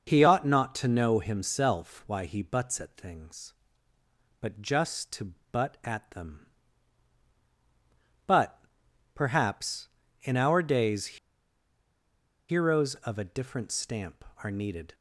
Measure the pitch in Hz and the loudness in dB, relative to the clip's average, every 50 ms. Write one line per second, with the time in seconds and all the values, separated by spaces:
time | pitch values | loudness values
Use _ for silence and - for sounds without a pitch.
0 | _ - 156 147 147 165 185 180 156 143 143 135 127 - - - - 127 120 120 | _ 4 6 8 8 8 8 6 4 2 2 2 2 0 -4 -4 0 2 2 2
1 | 120 117 113 107 92 110 107 98 92 - - - 135 131 101 85 82 - - - | 4 4 2 2 0 -2 -4 -4 -4 -4 -2 0 2 2 2 0 -4 -10 -20 -20
2 | - - 104 95 92 82 95 101 95 - - 127 123 - - - - - _ - | -10 -6 -6 -6 -6 -6 -6 -6 -6 -2 -2 -4 -2 -4 -8 -10 -10 -14 _ -16
3 | - 92 85 80 80 78 - - - - _ _ _ _ _ _ _ _ _ _ | -14 -14 -14 -14 -16 -18 -18 -18 -20 -20 _ _ _ _ _ _ _ _ _ _
4 | _ _ _ _ _ _ _ _ - 110 101 104 104 - 143 147 165 - - - | _ _ _ _ _ _ _ _ -8 -8 -8 -8 -4 0 0 0 0 0 -4 -10
5 | - _ - - 107 95 85 _ _ _ - 117 131 143 - _ - 117 113 107 | -10 _ -10 -10 -10 -12 -12 _ _ _ -2 -2 -2 -2 -6 _ -8 -6 -6 -6
6 | - _ - 95 85 80 76 73 - _ _ _ _ _ _ _ _ _ _ _ | -8 _ -14 -12 -12 -12 -14 -16 -20 _ _ _ _ _ _ _ _ _ _ _
7 | _ _ _ _ _ _ _ _ _ _ _ _ _ _ _ _ _ _ _ _ | _ _ _ _ _ _ _ _ _ _ _ _ _ _ _ _ _ _ _ _
8 | _ _ _ _ _ - 190 165 113 - - _ _ _ _ _ _ _ _ _ | _ _ _ _ _ 4 4 4 4 2 -4 _ _ _ _ _ _ _ _ _
9 | _ _ _ - 143 127 131 160 123 101 98 - - - - - - _ _ _ | _ _ _ -2 -2 2 2 2 2 2 -2 -4 -8 -10 -10 -10 -14 _ _ _
10 | _ _ _ _ - 139 123 127 127 139 165 180 170 147 143 123 113 107 104 101 | _ _ _ _ -4 -2 0 2 2 4 2 2 2 2 2 2 2 2 0 -2
11 | - - - - _ _ _ _ _ _ _ _ _ _ _ _ _ _ _ _ | -6 -10 -14 -18 _ _ _ _ _ _ _ _ _ _ _ _ _ _ _ _
12 | _ _ _ _ _ _ _ _ _ - 170 175 170 160 160 156 147 131 - - | _ _ _ _ _ _ _ _ _ -2 0 2 4 4 4 4 2 0 -2 -8
13 | - 120 107 104 101 90 _ 135 127 - - 131 104 - - - - - 120 107 | -8 -6 -6 -6 -6 -6 _ -8 -8 -6 -8 -8 -8 -6 -6 -8 -6 -6 -6 -6
14 | 95 85 - _ - - - - - 107 101 101 104 104 90 85 82 82 - _ | -6 -8 -12 _ -20 -20 -18 -10 -8 -6 -4 -4 -4 -4 -6 -8 -12 -14 -20 _